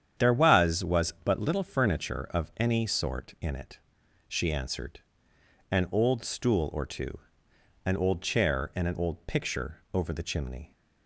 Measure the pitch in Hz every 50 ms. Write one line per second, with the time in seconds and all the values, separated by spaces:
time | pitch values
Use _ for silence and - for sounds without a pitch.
0 | _ _ _ _ 123 123 120 123 160 160 131 92 87 85 82 87 90 87 87 85
1 | 82 - - - - - 95 - 104 127 180 196 185 - - 135 127 107 80 73
2 | - - - - - - - 87 78 - - - 117 120 117 113 113 110 - -
3 | - 67 65 65 - - - _ - 78 69 67 - _ - - _ _ _ _
4 | _ _ _ _ _ _ - - - 85 76 71 65 64 - - 60 - _ -
5 | _ _ _ _ _ _ _ _ _ _ _ _ _ _ 98 92 90 87 - 104
6 | 113 123 131 117 - - - - - 127 110 87 78 - - 76 69 - - -
7 | 69 - - - - _ _ _ _ _ _ _ _ _ _ _ _ 95 95 -
8 | 92 95 98 87 - - - 120 101 78 69 65 69 - - - 87 87 85 -
9 | 87 85 80 - _ - - 151 143 - - - 62 - 78 - _ _ - 95
10 | 82 87 82 82 80 - - 80 71 64 64 65 71 - _ _ _ _ _ _
11 | _